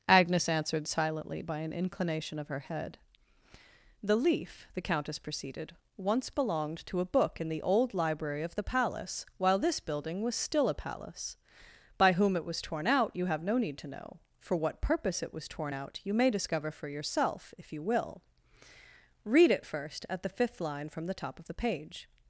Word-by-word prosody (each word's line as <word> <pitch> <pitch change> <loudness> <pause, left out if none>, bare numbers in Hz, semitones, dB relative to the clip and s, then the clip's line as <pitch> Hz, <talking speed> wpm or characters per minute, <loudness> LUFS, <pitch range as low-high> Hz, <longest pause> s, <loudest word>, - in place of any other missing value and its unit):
Agnes 180 -2 +8
answered 155 -1 0
silently 155 -1 -1
by 160 -2 -5
an 160 0 -5
inclination 170 -3 -3
of 150 - -7
her 135 -2 -4
head. 140 - -7 1.1
'The 210 +1 +4
leaf,' 310 +8 +1
the 185 - -4
Countess 155 -4 -1
proceeded, 150 +2 -7 0.2
'once 210 +6 0
belonged 160 - -1
to 180 -1 -1
a - - -1
book 265 +1 +2
in 160 -1 -3
the 155 -1 -3
old 225 +5 +3
library 155 -3 -1
of 170 +1 -5
the 210 - -2
palace, 245 -7 -1
while 185 +1 +5
this 330 - +1
building 160 +5 -4
was 235 0 0
still 300 -2 +2
a - - 0
palace. - - -8 0.6
By 190 -2 +9
whom 195 0 +4
it 165 - -5
was 170 -1 -3
torn 160 +4 -4
out 255 -5 +4
you 180 0 -1
have 155 -3 0
no 210 +7 +1
need 175 - -1
to 150 - -11
know. 155 +5 -12 0.2
For 185 - -1
what 160 -1 -2
purpose 225 - 0
it - - -6
was 160 - -8
torn 150 -4 -5
out 135 0 -7
you 200 0 -3
may 250 +4 +6
discover 165 - -1
for 150 -1 -9
yourself, 150 - -2
if 175 - -17
you 150 - -6
will. 230 +8 -1 1.0
Read 310 +11 +9
it - - +3
first 150 0 -7
at 185 0 -4
the 195 - -3
fifth 230 +2 -1
line 150 -2 -4
from 160 +2 -7
the 190 - -3
top 140 -4 -8
of 165 - -18
the 170 - -8
page.' 180 -11 -4
170 Hz, 195 wpm, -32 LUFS, 155-205 Hz, 1.1 s, By